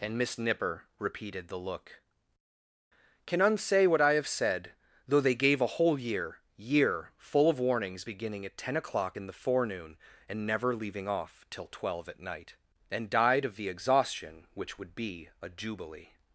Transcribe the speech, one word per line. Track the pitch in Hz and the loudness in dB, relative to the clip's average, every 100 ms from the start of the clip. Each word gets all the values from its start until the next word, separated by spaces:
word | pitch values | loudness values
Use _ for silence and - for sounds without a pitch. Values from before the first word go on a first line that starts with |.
and | 107 117 | -4 -2
Miss | 120 - | -2 -2
Nipper | 113 110 95 85 _ _ | -2 0 -2 -4 _ _
repeated | 101 - 107 95 90 | -6 -6 -10 -10 -8
the | 92 | -8
look) | 92 87 - - _ _ _ _ _ _ _ _ _ _ _ _ - | -6 -8 -12 -20 _ _ _ _ _ _ _ _ _ _ _ _ -4
"can | 175 | 2
unsay | 202 220 - 196 | 4 2 2 4
what | 190 156 | 6 6
I | 147 | 4
have | 151 143 | 4 0
said, | - 110 92 90 _ _ _ - | -2 0 0 -6 _ _ _ 2
though | 143 | 4
they | 131 | 4
gave | 120 135 139 | 4 4 4
a | 120 - | 2 4
whole | 165 143 | 4 4
year | 120 98 85 - _ - | -2 -4 -4 -10 _ -18
year | 110 147 123 87 - _ | 0 4 4 0 -8 _
full | - 147 156 | 0 4 4
of | 135 | 4
warnings | 127 120 95 92 | 2 2 -2 -6
beginning | - 98 110 101 98 | -10 -8 -6 -6 -10
at | - | -8
ten | - 143 | -4 -4
o'clock | - 110 92 104 | -2 -2 -2 -6
in | 98 | -12
the | - | -4
forenoon | - 127 117 95 80 78 - - - | 0 2 2 -4 -10 -18 -20 -20 -8
and | 107 107 | -4 0
never | 110 123 117 | 2 2 0
leaving | 107 98 98 | -4 -6 -2
off | 98 80 _ _ | -4 -4 _ _
till | - 87 | -14 -12
twelve | - 104 87 82 | -6 -4 -4 -8
at | - | -12
night | 92 80 - - _ _ _ | -10 -10 -14 -20 _ _ _
and | 107 110 | -6 0
died | 117 117 135 135 | 4 4 4 0
of | 101 | -4
the | 101 | -6
exhaustion | 87 - 135 127 - 80 80 - | -4 4 4 4 -6 -12 -16 -16
which | - 92 - | -10 -8 -8
would | 92 | -12
be | 85 113 87 78 _ | -8 -8 -8 -14 _
a | 95 | -14
Jubilee!" | 87 110 101 80 80 82 _ _ | -10 -10 -8 -10 -14 -18 _ _